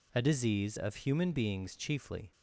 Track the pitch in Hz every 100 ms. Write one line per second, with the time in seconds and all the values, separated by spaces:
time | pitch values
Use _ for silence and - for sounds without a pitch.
0 | _ 120 127 147 120 101 101 - 104 -
1 | 143 147 180 143 107 95 92 - - 147
2 | - 90 92 _